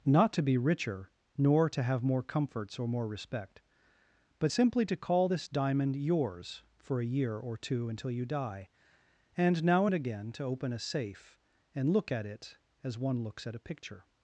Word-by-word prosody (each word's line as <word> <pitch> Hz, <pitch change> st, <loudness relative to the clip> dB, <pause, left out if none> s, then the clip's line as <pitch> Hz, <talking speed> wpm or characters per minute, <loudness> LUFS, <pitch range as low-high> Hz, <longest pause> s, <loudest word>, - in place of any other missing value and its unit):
Not 160 Hz, +11 st, +7 dB
to 170 Hz, -, +2 dB
be 135 Hz, -4 st, +3 dB
richer, 115 Hz, -, -1 dB, 0.3 s
nor 150 Hz, +3 st, +6 dB
to 140 Hz, -2 st, -2 dB
have 130 Hz, 0 st, 0 dB
more 130 Hz, 0 st, +1 dB
comforts 125 Hz, -8 st, -4 dB
or 120 Hz, -, -2 dB
more 120 Hz, -1 st, -1 dB
respect, 105 Hz, -4 st, -8 dB, 0.8 s
but 155 Hz, -2 st, +2 dB
simply 240 Hz, -, +4 dB
to 190 Hz, -1 st, -1 dB
call 180 Hz, +2 st, +3 dB
this 185 Hz, -4 st, -1 dB
diamond 135 Hz, -1 st, +1 dB
yours 140 Hz, -, -1 dB, 0.2 s
for 130 Hz, -3 st, -3 dB
a 120 Hz, -, -2 dB
year 125 Hz, -3 st, -1 dB
or 115 Hz, +1 st, -7 dB
two 120 Hz, -3 st, -3 dB
until 115 Hz, +3 st, -5 dB
you 120 Hz, +1 st, -3 dB
die, 120 Hz, -9 st, -5 dB, 0.7 s
and 175 Hz, -2 st, +3 dB
now 180 Hz, +4 st, +6 dB
and 210 Hz, -, +3 dB
again 115 Hz, -, -4 dB
to 145 Hz, -, -7 dB
open 130 Hz, -1 st, -3 dB
a 115 Hz, -, -6 dB
safe 105 Hz, -, -6 dB, 0.3 s
and 140 Hz, +5 st, +1 dB
look 215 Hz, -8 st, +2 dB
at 115 Hz, -5 st, -2 dB
it 105 Hz, +1 st, -13 dB, 0.3 s
as 130 Hz, -4 st, -6 dB
one 130 Hz, -1 st, -1 dB
looks 110 Hz, +1 st, -9 dB
at 115 Hz, -, -8 dB
a -, -, -10 dB
picture." -, -, -12 dB
130 Hz, 190 wpm, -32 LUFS, 115-155 Hz, 0.8 s, Not